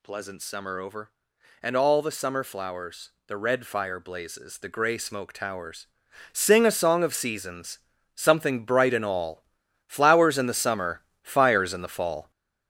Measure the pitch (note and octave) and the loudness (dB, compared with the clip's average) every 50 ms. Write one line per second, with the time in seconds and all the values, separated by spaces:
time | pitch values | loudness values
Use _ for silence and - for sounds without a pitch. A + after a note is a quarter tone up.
0 | _ - G2+ G#2 G2 G2 G2 F2+ - - - G2+ G2 F#2+ F#2 F#2 F#2 G2 G#2 G#2+ | _ -12 -12 -10 -10 -12 -14 -14 -14 -12 -10 -10 -8 -8 -8 -8 -8 -10 -12 -14
1 | G#2+ _ _ _ _ _ _ _ _ _ _ _ - A#2+ B2 B2+ C#3 D3 D3 D3 | -16 _ _ _ _ _ _ _ _ _ _ _ -8 -2 2 2 4 6 4 4
2 | D3 D#3 - - - C3+ C3+ C3 B2+ - - G2 F#2+ F#2 F2+ F2+ F2+ F2 - - | 2 -2 -6 -4 -6 -4 -2 -4 -6 -6 -8 -8 -8 -8 -8 -8 -10 -12 -14 -16
3 | - - _ _ _ _ G#2 G2+ G#2 A#2 B2+ B2+ A#2+ - - G2+ G2 F#2+ F#2 F2+ | -20 -20 _ _ _ _ -8 -4 -2 -2 -2 -2 -4 -6 -4 -4 -4 -4 -6 -10
4 | F2 F#2 F2+ F2+ E2+ D#2+ - - B1+ - - - - F#2+ - A2+ A2+ A2+ A#2 A2 | -10 -10 -10 -10 -10 -10 -12 -16 -16 -18 -16 -14 -14 -12 -4 -2 -2 -2 -2 -4
5 | - - G#2+ G2+ F#2+ - - - G#2 G2 F#2+ F#2 E2+ D#2+ - - - _ _ _ | -6 -8 -8 -10 -10 -12 -10 -10 -8 -8 -8 -10 -12 -14 -16 -18 -20 _ _ _
6 | _ _ _ - - - _ - - - G#3 A3+ A#3 A3 - - F3 E3 E3 F3 | _ _ _ -20 -20 -12 _ -2 4 6 6 8 6 4 2 2 2 2 4 4
7 | E3+ D3+ - - - B2 A2 G2+ F#2 F#2 F2 F2 E2+ - - _ _ _ _ _ | 2 -2 -2 -4 -6 -6 -6 -6 -10 -12 -14 -14 -14 -16 -18 _ _ _ _ _
8 | _ _ _ - - D#3+ D#3 D#3+ - D3 C3 A#2+ A2 A2+ B2 B2+ C3 C3 B2 A2+ | _ _ _ 2 4 4 4 4 2 -2 -2 -2 -2 2 4 4 4 4 2 0
9 | A2 G#2 F#2+ F2+ E2+ D#2+ D#2+ _ _ _ _ _ _ _ _ _ _ _ - - | -2 -2 -2 -2 -2 -4 -8 _ _ _ _ _ _ _ _ _ _ _ 0 4
10 | C#3+ D3+ E3 E3+ E3+ D#3+ C3 C3+ B2+ B2 A2+ - - B2 A2+ G2+ F2+ F2 E2+ - | 6 8 8 8 6 4 4 2 -2 -2 -2 -2 0 0 0 0 -2 -6 -6 -8
11 | _ _ _ _ _ - - C#3 C3 B2+ A2+ G2 F#2+ F2 F#2 F2+ F2+ F2+ - - | _ _ _ _ _ -2 4 4 6 6 6 4 2 0 -4 -8 -10 -10 -6 -4
12 | F2+ E2+ D#2 D2 - _ _ _ _ _ _ _ _ | -4 -4 -4 -8 -12 _ _ _ _ _ _ _ _